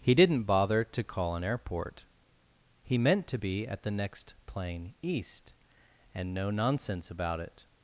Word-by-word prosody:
He 125 -1 +7
didn't 165 -8 +8
bother 100 +2 +4
to 115 +1 -3
call 90 -4 -3
an 85 - -4
airport. 90 -6 -4 0.8
He 125 - +1
meant 180 +10 +5
to 130 - 0
be 105 -1 -2
at - - -8
the 105 - -2
next 100 -1 -5
plane 90 +1 -8
east, 165 -5 -4 0.6
and 90 0 -5
no 95 +2 -2
nonsense 105 - 0
about 85 -1 -3
it.... 85 - -13
100 Hz, 160 wpm, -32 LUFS, 90-125 Hz, 0.8 s, didn't